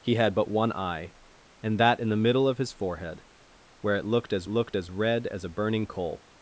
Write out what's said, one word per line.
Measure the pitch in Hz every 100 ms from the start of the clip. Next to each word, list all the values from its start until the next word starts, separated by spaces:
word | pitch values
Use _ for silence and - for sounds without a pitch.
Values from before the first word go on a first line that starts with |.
He | -
had | 113 110
but | 95 -
one | 107 113
eye, | - 92 82 85 - - - - -
and | 113 107
that | 117 120
in | 113
the | 107
middle | 113 127 135
of | 127
his | 127
forehead, | - 95 82 85 78 - - - - - -
where | 104
it | 101
looked | 90 120 -
as | 101 90
looked | 110 120 101
as | 87
red | 92 110 117 123
as | 95
a | 90
burning | 82 107 110 104
coal. | - 87 - - -